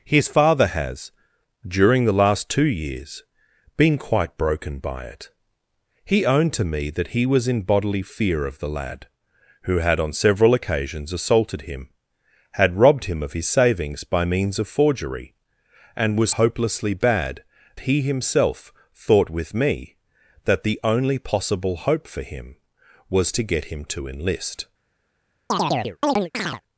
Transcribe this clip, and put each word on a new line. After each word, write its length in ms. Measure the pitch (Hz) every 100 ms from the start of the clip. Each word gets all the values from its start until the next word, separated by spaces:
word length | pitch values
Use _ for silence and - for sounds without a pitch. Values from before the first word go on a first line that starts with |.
"His 240 | - 147 -
father 400 | 156 156 147 101
has, 440 | 82 67 65 - _ _ _ _ _ 92
during 380 | 90 101 127
the 80 | 117
last 360 | 98 101 101 -
two 160 | -
years, 580 | 151 92 73 65 71 - _ _ _ _ _ -
been 200 | 160 147
quite 400 | - 110 82 -
broken 420 | 78 78 - 69
by 260 | 76 65
it; 240 | 62 - - _ _ _ _ _ _ _
he 220 | - 202
owned 280 | 123 139 165
to 120 | -
me 240 | 90 76 73
that 200 | 80 87
he 160 | 117
was 220 | 127 135 120
in 140 | 123
bodily 400 | 92 101 101 101
fear 440 | 92 - 104 78
of 140 | 69 65
the 100 | 73
lad, 380 | 73 65 - - _ _ _ _ _
who 140 | - 90
had 220 | 82 82
on 140 | 78
several 400 | 71 107 98 113
occasions 600 | 123 - 76 69 78 73
assaulted 480 | 87 - 113 107 78
him, 300 | - 67 67 _ _ _ _ _ _
had 240 | - 95 90
robbed 280 | 127 147
him 160 | - 82
of 120 | 73
his 140 | 82 -
savings 560 | - 123 92 73 73
by 220 | - 87
means 320 | 87 92 98 98
of 100 | 104
forgery, 680 | - 147 131 69 65 62 _ _ _ _ _ _
and 220 | - 110 107
was 140 | 110
hopelessly 680 | - 117 - 113 - 107
bad 480 | 95 123 104 69 - _ _ _ -
he 220 | 131 147
himself 680 | 135 135 - 147 98 - - _ _
thought 360 | _ - 104 87
with 240 | 82 82
me 420 | 104 139 69 - _ _ _ _ _
that 200 | - 95
the 160 | 107 110
only 340 | 113 117 131 135
possible 580 | - 101 - 95 95 87
hope 300 | - 156 -
for 160 | -
him 340 | 65 69 62 - _ _ _ _ _
was 220 | 95 90
to 120 | -
get 220 | 107 80 -
him 180 | 76
to 240 | - - 67
enlist. 600 | 67 87 85 - - - _ _ _ _ _ _ _ _ 190 160 139 110 87 294 233 175 240 175 113 _